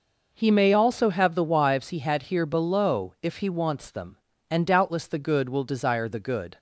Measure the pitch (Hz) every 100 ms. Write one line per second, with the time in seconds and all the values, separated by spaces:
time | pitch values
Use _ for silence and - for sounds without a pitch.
0 | _ _ _ _ 220 208 196 208 233 -
1 | 226 175 185 165 160 160 143 135 - 170
2 | 135 147 - 180 160 165 165 190 202 117
3 | 92 _ 170 - 196 170 165 143 - 104
4 | 87 - _ _ _ 165 170 185 190 165
5 | - 160 143 147 127 139 127 131 135 117
6 | 113 110 113 117 87 -